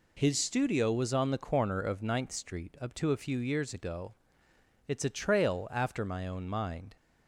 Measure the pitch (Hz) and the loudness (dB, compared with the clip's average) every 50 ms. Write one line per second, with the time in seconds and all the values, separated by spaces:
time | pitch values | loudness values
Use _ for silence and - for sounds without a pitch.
0 | _ _ _ - 139 143 143 - - - - 247 277 269 196 131 113 110 113 120 | _ _ _ 2 2 4 4 2 -2 0 2 2 2 4 4 4 4 4 4 2
1 | 127 113 131 131 135 135 135 123 - - - 139 117 101 95 95 104 107 101 95 | 2 2 2 2 2 2 0 -2 -2 0 2 2 2 2 2 0 0 0 -2 -2
2 | 107 110 113 123 131 - - - - - 92 85 85 - - - 123 120 - - | 0 0 0 0 -2 -4 -8 -10 -8 -6 -8 -8 -8 -8 -10 -10 -10 -8 -4 -2
3 | 160 151 139 - - 147 135 123 120 127 143 151 147 - - 110 - 87 85 87 | 2 2 2 0 0 -2 -2 0 0 0 0 -2 -2 -4 -8 -8 -6 -6 -6 -6
4 | 92 104 113 _ _ _ _ _ _ _ _ _ _ _ _ _ _ - 143 - | -8 -10 -14 _ _ _ _ _ _ _ _ _ _ _ _ _ _ -6 -4 -2
5 | - 135 - - - - 208 208 175 113 90 90 95 - - 120 127 - - - | -2 -4 -4 -2 2 4 4 6 6 4 2 0 -4 -4 -2 -2 -2 -2 -2 -4
6 | 107 98 90 90 92 92 92 92 92 90 98 110 107 92 82 85 92 - - _ | -2 -2 -2 -4 -4 -4 -4 -4 -4 -4 -2 -2 -2 -2 -4 -8 -10 -14 -18 _
7 | _ _ _ _ _ | _ _ _ _ _